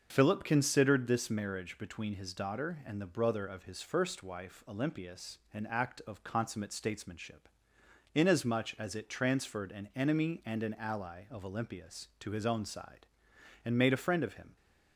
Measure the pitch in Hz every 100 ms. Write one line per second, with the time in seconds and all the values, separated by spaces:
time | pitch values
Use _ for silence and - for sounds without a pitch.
0 | _ - 135 156 - 151 139 - 135 139
1 | 120 123 - 107 101 95 90 - 107 -
2 | 107 98 92 - 98 110 160 160 120 101
3 | 98 101 117 107 98 95 - 92 - 170
4 | 180 - 95 87 92 - - 104 147 -
5 | 87 90 - - _ 107 107 113 127 -
6 | - 101 - 117 113 110 101 - 110 107
7 | - 85 - - _ _ _ _ _ -
8 | _ 147 175 160 120 113 107 - 107 107
9 | - - 127 135 - 107 95 101 101 127
10 | 139 156 160 165 113 110 110 110 110 110
11 | 90 87 98 107 98 101 117 92 87 -
12 | - _ 107 107 110 113 101 - - -
13 | _ _ _ - - - 120 120 127 131
14 | - 175 120 - 85 - _ _ _